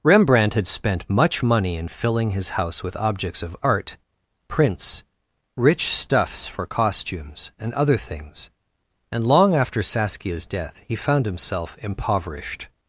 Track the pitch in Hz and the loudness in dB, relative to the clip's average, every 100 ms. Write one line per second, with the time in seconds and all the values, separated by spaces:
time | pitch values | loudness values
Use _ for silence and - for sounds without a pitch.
0 | 151 208 160 123 107 110 92 - 107 90 | 8 6 8 6 6 2 -2 -2 -2 -2
1 | - 101 170 - 123 113 92 82 85 - | 0 2 2 2 2 2 0 -4 -6 -2
2 | 117 113 113 98 92 - 87 - 90 - | 0 0 0 -2 -4 -2 -4 -4 -6 -2
3 | 110 101 90 - 85 85 139 101 - - | -4 -2 -6 -6 -8 -4 -2 -2 -4 -16
4 | _ _ _ _ _ - 143 87 - - | _ _ _ _ _ 2 2 2 -4 -6
5 | _ _ _ _ _ - 127 160 - - | _ _ _ _ _ 2 4 4 0 -2
6 | - 127 87 - - - 90 - 110 - | 0 0 2 -4 -6 -6 -6 0 0 0
7 | - 87 73 - - _ 110 127 147 123 | -8 -10 -10 -10 -12 _ -6 -2 0 0
8 | - 78 76 - - _ _ _ _ _ | -2 -12 -12 -14 -16 _ _ _ _ _
9 | _ 117 117 147 196 160 127 117 98 113 | _ -2 4 4 6 4 0 0 0 0
10 | 107 - 98 85 - 95 80 - - 113 | 0 -2 -4 -6 -4 -6 -6 -12 -8 -4
11 | - 143 110 87 - 92 82 - 104 95 | 0 2 0 -2 -4 -4 -6 -8 -6 -4
12 | - 101 87 73 - - - _ | 0 0 -2 -10 -10 -12 -14 _